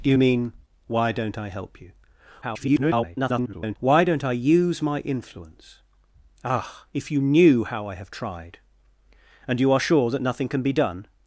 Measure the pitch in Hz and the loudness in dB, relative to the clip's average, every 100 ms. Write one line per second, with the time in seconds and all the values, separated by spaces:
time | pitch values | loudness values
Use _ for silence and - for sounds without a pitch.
0 | 135 131 131 123 120 - _ _ - 117 | 2 4 4 2 -2 -8 _ _ -4 -2
1 | 117 110 107 104 104 98 95 - 87 _ | -2 -2 -6 -6 -10 -12 -14 -18 -20 _
2 | _ _ - - 127 110 135 143 147 117 | _ _ -20 -14 -12 -8 0 0 2 0
3 | 117 127 131 123 120 98 107 - 127 151 | -2 -4 -2 -2 -2 -6 -8 -2 2 4
4 | 180 151 139 123 127 170 175 160 151 147 | 4 0 -2 -2 2 2 2 -2 -4 -4
5 | - 131 - - 80 - - - _ _ | -4 -6 -8 -18 -18 -20 -20 -20 _ _
6 | _ _ _ _ 123 123 - - _ 143 | _ _ _ _ -4 -4 -6 -18 _ -10
7 | - 147 139 151 175 123 101 117 104 92 | -4 -2 4 6 6 6 0 -6 -8 -12
8 | 101 - 110 85 82 - _ _ _ _ | -14 -10 -10 -10 -14 -20 _ _ _ _
9 | _ _ _ _ - 123 135 135 - 160 | _ _ _ _ -6 0 4 2 4 2
10 | 120 131 127 - 131 139 127 139 117 87 | 2 -2 -4 -4 -4 -2 0 0 0 -4
11 | 104 _ | -16 _